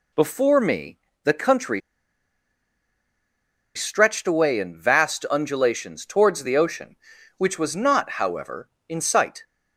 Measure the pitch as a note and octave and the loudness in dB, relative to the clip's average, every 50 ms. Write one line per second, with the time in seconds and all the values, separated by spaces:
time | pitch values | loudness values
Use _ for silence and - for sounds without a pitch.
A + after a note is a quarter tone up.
0 | _ _ _ - D#3 - - - C4+ C#4 D4 C#4+ A3+ E3 A2 D#2+ C#2+ D2+ - _ | _ _ _ 0 0 0 0 0 2 4 4 4 2 2 -2 -4 -6 -14 -18 _
1 | _ _ _ _ _ D3 D3+ - - B3 C4+ B3 - - A2+ G2 _ _ _ _ | _ _ _ _ _ -2 -2 0 2 2 2 2 2 -4 -6 -6 _ _ _ _
2 | _ _ _ _ _ _ _ _ _ _ _ _ _ _ _ _ _ _ _ _ | _ _ _ _ _ _ _ _ _ _ _ _ _ _ _ _ _ _ _ _
3 | _ _ _ _ _ _ _ _ _ _ _ _ _ _ _ - - - - - | _ _ _ _ _ _ _ _ _ _ _ _ _ _ _ -10 -10 -6 2 4
4 | G#3+ G#3+ - - - F#3+ E3 D#3+ D#3+ D3 B2+ G#2+ F#2+ F2 E2 E2 E2 A#2+ C3 D#3 | 4 4 2 -2 -4 -2 2 2 2 2 2 -2 -4 -6 -10 -4 0 2 4 4
5 | D#3 D3+ - - - - C#3+ D3 D3+ B2 C#3 C3 C3 A#2+ A2+ - - F#2 D#2+ D2+ | 2 0 -2 -10 -4 -2 -2 -2 -2 -2 0 2 2 2 2 -2 -10 -14 -16 -16
6 | - - - G3 G#3+ G3+ F3 C#3+ C3+ B2+ B2+ D3 E3+ E3 - - - - - _ | -18 -4 2 4 4 4 2 -2 -4 0 2 2 2 0 -2 -12 -16 -18 -20 _
7 | _ - - - - _ _ _ F#3+ F#3+ - - D#3+ C#3+ C#3+ F3+ A#3+ C#4+ C#4 - | _ -20 -20 -20 -20 _ _ _ -2 -2 -2 -2 -4 -4 -4 -2 0 0 0 0
8 | - - - - G#2 F#2 F2 D#2 C#2 C2 B1+ E2+ - _ _ _ _ _ E3 E3 | -2 -4 -4 -4 -2 -2 -2 -6 -8 -10 -12 -12 -14 _ _ _ _ _ -8 -6
9 | - - - G#3+ C3 - _ - - _ _ _ _ _ _ | -4 2 2 2 2 0 _ -18 -20 _ _ _ _ _ _